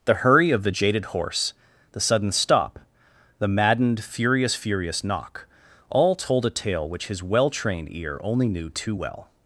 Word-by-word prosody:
The - - +2
hurry 150 +7 +7
of 115 -9 +1
the 100 - 0
jaded 100 +2 0
horse, - - -2 0.4
the - - -11
sudden 105 -3 +2
stop, 100 - +2 0.6
the 105 - -1
maddened 110 +3 +3
furious 125 +3 +1
furious 95 -6 -3
knock, - - -7 0.4
all 185 +1 +4
told 130 -8 -1
a 115 - +1
tale 90 -8 -3
which 90 +4 -8
his 100 -3 -6
well 120 +10 +2
trained 90 - -4
ear 80 -3 -8
only 120 +5 0
knew 85 -6 -5
too 110 +5 -5
well. 100 - -8
105 Hz, 170 wpm, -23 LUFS, 95-120 Hz, 0.6 s, hurry